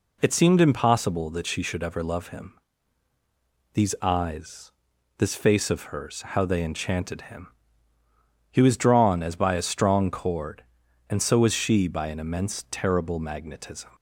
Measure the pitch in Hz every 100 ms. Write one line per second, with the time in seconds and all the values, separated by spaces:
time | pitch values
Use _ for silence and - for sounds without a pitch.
0 | _ _ 120 - 170 180 160 123 117 117
1 | - 85 80 85 - - 87 85 85 85
2 | 82 85 - - 98 _ _ _ _ _
3 | _ _ _ _ _ _ _ - 101 -
4 | 95 90 85 78 - - - _ _ _
5 | _ - 101 - 110 104 - 82 - 76
6 | - - - 101 92 90 82 80 - 90
7 | 92 - - - 90 _ _ _ _ _
8 | _ _ _ _ _ - 127 117 123 120
9 | 110 87 82 85 95 87 - - 101 98
10 | 95 - 92 85 73 - _ _ _ _
11 | _ 101 - 120 113 - - 107 90 80
12 | 78 78 80 85 101 - - - 98 90
13 | 85 85 78 76 78 69 - 82 - _